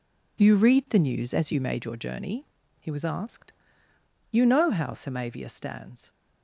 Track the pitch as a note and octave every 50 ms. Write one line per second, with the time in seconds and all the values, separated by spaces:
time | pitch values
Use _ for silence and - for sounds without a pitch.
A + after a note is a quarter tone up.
0 | _ _ _ _ _ _ _ - G3+ G#3 G#3+ G3 G#3 A#3+ C4 C4+ - _ - G3
1 | D#3 C3+ A#2+ - A#2+ A#2+ - D#3+ D#3 - D#3 C#3 C3 B2+ B2 B2 - A2+ A2+ A#2
2 | A#2+ B2 B2 - - - G3+ C4 - _ _ _ _ _ _ _ _ D#3+ D3 D3
3 | D3+ E3 D3+ D#3+ G3 A#3+ - - _ - _ _ _ _ _ _ _ _ _ _
4 | _ _ _ _ _ _ - A#3 B3 A#3+ B3 C#4+ E4+ E4+ G#3+ E3 D3 C3 - -
5 | - C#3 B2+ B2+ B2 A#2+ A#2 - B2+ A#2+ - - - - - - - - B2 -
6 | - - _ _ _ _ _ _